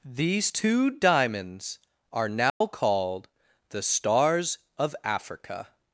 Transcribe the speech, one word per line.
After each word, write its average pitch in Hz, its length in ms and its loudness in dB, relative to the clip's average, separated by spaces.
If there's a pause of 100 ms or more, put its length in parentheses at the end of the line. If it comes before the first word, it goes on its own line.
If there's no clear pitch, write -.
These 160 460 0
two 247 440 2
diamonds 113 840 0 (320)
are 113 200 -2
now 123 380 0
called 98 600 -2 (400)
"The 104 140 -6
Stars 151 760 0 (200)
of 147 260 -2
Africa." 92 680 -8 (220)